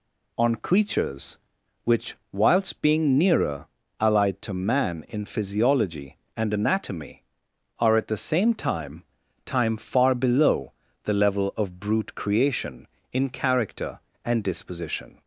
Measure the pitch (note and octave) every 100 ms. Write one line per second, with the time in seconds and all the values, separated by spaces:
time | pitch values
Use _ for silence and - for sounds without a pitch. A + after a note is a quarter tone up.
0 | _ _ _ - A#2 A2+ - G3+ G#3 -
1 | D2+ C#2 - - _ _ _ _ - A#2
2 | - - _ G2 A2 F3+ - - D3+ D#3
3 | D#3 C3+ F#3+ C3+ E2 C#2+ D2 _ _ _
4 | A2 G#2+ G2+ F#2 - F#2+ F#2+ C3+ G#2+ E2+
5 | - G#2+ G#2 - G2 G2+ A#2+ C#3 G2 D#2+
6 | C#2 _ _ - A2 G#2 A2+ G3 - F2
7 | C#2 - _ _ _ _ _ _ A#2 A2
8 | G#2+ G#2+ - D#3+ A3+ A3 C#3+ E2+ D2 F2+
9 | _ _ _ _ - C3 A2+ A2 - C3
10 | B2+ B2 B2 B2 D3 D#2+ C2 _ _ _
11 | - G2+ G2+ G2 G2 - G2 F2+ G2+ A2
12 | G#2+ - G#2 G#2 C#3 B2 - B1+ - _
13 | _ C3 C3+ C3 C3+ B2+ G#2+ - D2+ B1+
14 | _ _ A#2 A#2 G2 F2 - E2+ D#2+ -
15 | A#1 -